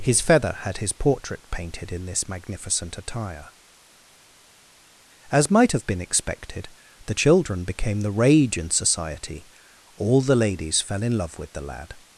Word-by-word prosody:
His 125 Hz, -3 st, +4 dB
feather 155 Hz, -5 st, +3 dB
had 95 Hz, -2 st, -7 dB
his 105 Hz, -3 st, -2 dB
portrait 140 Hz, -3 st, -3 dB
painted 85 Hz, +1 st, -11 dB
in 90 Hz, +1 st, -9 dB
this 90 Hz, -, -2 dB
magnificent 90 Hz, -2 st, -5 dB
attire. 100 Hz, -7 st, -11 dB, 1.8 s
As 145 Hz, +6 st, +3 dB
might 235 Hz, +1 st, +6 dB
have 135 Hz, -7 st, -2 dB
been 100 Hz, -5 st, -4 dB
expected, -, -, -3 dB, 0.4 s
the -, -, -4 dB
children 110 Hz, -, +3 dB
became 105 Hz, +3 st, -5 dB
the 105 Hz, 0 st, -3 dB
rage 130 Hz, -, +5 dB
in 80 Hz, -1 st, -8 dB
society; 80 Hz, -, 0 dB, 0.5 s
"all 125 Hz, +6 st, +3 dB
the 135 Hz, 0 st, +3 dB
ladies 95 Hz, -9 st, +1 dB
fell 100 Hz, +1 st, -6 dB
in 120 Hz, -1 st, 0 dB
love 85 Hz, -6 st, -6 dB
with -, -, -13 dB
the -, -, -11 dB
lad." 70 Hz, -2 st, -13 dB
105 Hz, 155 wpm, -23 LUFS, 90-125 Hz, 1.8 s, might